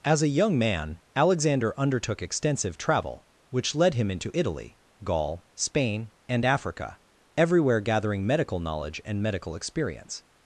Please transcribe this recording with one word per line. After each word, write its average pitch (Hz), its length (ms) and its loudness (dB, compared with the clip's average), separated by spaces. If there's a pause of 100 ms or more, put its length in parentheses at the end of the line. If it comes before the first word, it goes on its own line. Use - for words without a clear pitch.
As 151 200 2
a 156 40 2
young 165 300 2
man, 82 420 0 (160)
Alexander 147 640 2
undertook 131 440 0
extensive 107 520 -2
travel, 95 520 -2 (240)
which 127 240 -2
led 170 180 4
him 117 160 0
into 95 240 -4
Italy, 82 460 -4 (240)
Gaul, 82 500 -2
Spain, 110 560 -2 (180)
and 120 160 0
Africa, 127 560 -2 (380)
everywhere 156 440 4
gathering 104 440 0
medical 127 340 0
knowledge 78 460 -4
and 104 160 -4
medical 98 320 -2
experience. - 720 -8 (220)